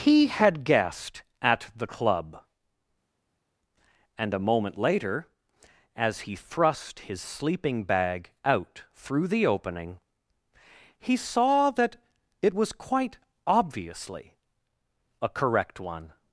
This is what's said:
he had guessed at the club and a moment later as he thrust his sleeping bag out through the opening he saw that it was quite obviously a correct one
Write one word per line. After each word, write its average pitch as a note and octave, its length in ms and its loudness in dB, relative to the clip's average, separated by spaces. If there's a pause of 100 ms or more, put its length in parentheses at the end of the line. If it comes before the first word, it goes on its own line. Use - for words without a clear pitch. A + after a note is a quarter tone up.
he D4+ 220 8
had F#3+ 380 2
guessed A2 580 0 (220)
at A#2+ 320 2
the A#2 100 -4
club E2+ 580 -2 (1700)
and G#2+ 160 -2
a G2 80 -2
moment G#2 380 0
later B2+ 500 -2 (680)
as A2+ 260 -2
he G2+ 160 -10
thrust - 640 -2
his F#2 200 -10
sleeping C#3 640 -4
bag F#2 460 -2 (160)
out A#2 380 -2 (100)
through D3+ 340 -2
the G#3+ 180 0
opening F2+ 540 -2 (1000)
he B3+ 200 -2
saw C#4 540 2
that A#3+ 240 0 (440)
it F3 140 2
was G#3+ 180 0
quite - 460 -4 (280)
obviously G#2 920 -4 (840)
a A#2 80 -2
correct A2+ 520 0
one E2 340 -10 (180)